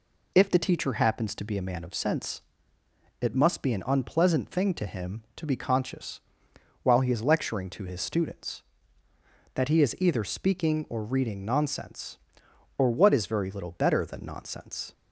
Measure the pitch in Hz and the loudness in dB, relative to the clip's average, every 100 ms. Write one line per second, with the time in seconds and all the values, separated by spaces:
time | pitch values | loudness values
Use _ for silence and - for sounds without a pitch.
0 | _ _ _ 180 196 180 - 175 139 110 | _ _ _ 2 4 2 2 0 0 2
1 | 120 - 110 - 101 98 92 87 90 - | 2 2 -4 -4 -4 -4 -2 -6 -6 -6
2 | 208 165 - - _ _ _ _ _ _ | -2 -2 -6 -12 _ _ _ _ _ _
3 | _ _ 120 131 156 - 135 101 - 139 | _ _ -2 4 2 2 -2 0 0 0
4 | 127 - 180 160 95 - 196 - 101 95 | 0 2 4 2 0 -2 -2 -2 -4 -4
5 | 90 107 _ - 147 131 - 131 127 - | -6 -6 _ -10 -4 -4 2 0 0 -10
6 | - - _ _ _ - _ _ 131 123 | -14 -16 _ _ _ -20 _ _ 2 4
7 | 127 117 120 156 - 107 92 - 92 90 | 4 0 2 2 2 -4 -4 -8 -8 -6
8 | - 170 156 - - - _ _ _ _ | -4 -2 -2 -6 -14 -14 _ _ _ _
9 | _ _ _ _ _ - 127 160 139 - | _ _ _ _ _ -2 2 4 4 4
10 | 185 131 101 - 190 190 160 156 - 117 | 2 2 -4 -2 -2 0 0 0 -2 -6
11 | 107 131 120 101 98 131 151 - 85 - | 0 0 0 -2 0 0 0 -4 -10 -12
12 | - - _ _ _ _ _ - 131 120 | -16 -16 _ _ _ _ _ 0 0 4
13 | 202 131 - 107 95 101 87 - 139 117 | 4 4 0 -2 -2 -6 -8 -2 0 2
14 | 82 - - 78 - - - - - _ | -2 -6 -8 -10 -10 -14 -12 -12 -12 _
15 | _ | _